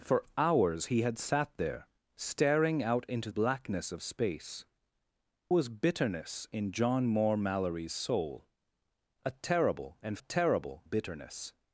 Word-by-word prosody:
For - - +2
hours 80 -1 +4
he 115 -3 +2
had 120 -2 -1
sat 145 +3 +1
there, - - -4 0.3
staring 155 +1 +3
out 120 +2 +1
into 115 -3 -4
blackness 110 -3 -1
of - - -8
space. - - -4 0.8
Was 165 -9 +3
bitterness 110 - -1
in 105 -3 -3
John 125 +4 +2
Moore 110 -1 +3
Mallory's 95 -5 -1
soul, - - -2 0.8
a - - 0
terrible 170 +6 0
and 105 -2 -5
terrible 165 - 0
bitterness. 95 -9 -5
115 Hz, 125 wpm, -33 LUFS, 100-135 Hz, 0.8 s, hours